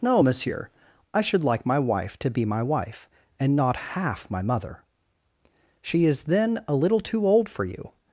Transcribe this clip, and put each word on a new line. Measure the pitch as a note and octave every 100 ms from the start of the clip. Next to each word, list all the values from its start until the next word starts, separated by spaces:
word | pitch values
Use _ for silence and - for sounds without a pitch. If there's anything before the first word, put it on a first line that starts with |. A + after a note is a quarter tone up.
"No, | A#3+ B3
monsieur; | C3+ B2+ - E2 - _ _ _ _
I | G#3+
should | G#3 F#3+
like | C#3+ A2+
my | B2+ C#3
wife | B2+ G2 F2+ -
to | C3
be | A#2
my | A2 G#2+
wife, | A#2+ D3+ F#2 - - _ _ _
and | C3+ C#3+
not | C3
half | B2 - F3+ F3 G2 -
my | F#2
mother." | G2+ A#2+ F#2+ - _ _ _ _ _ _ _ _ _ _
"She | - E3+
is | E3 C3+
then | - F#3 A3+ A3+ -
a |
little | C#3+ E3+ A3
too | - A3+ G3+
old | G#3+ A3
for | -
you?" | F#2 - - _ _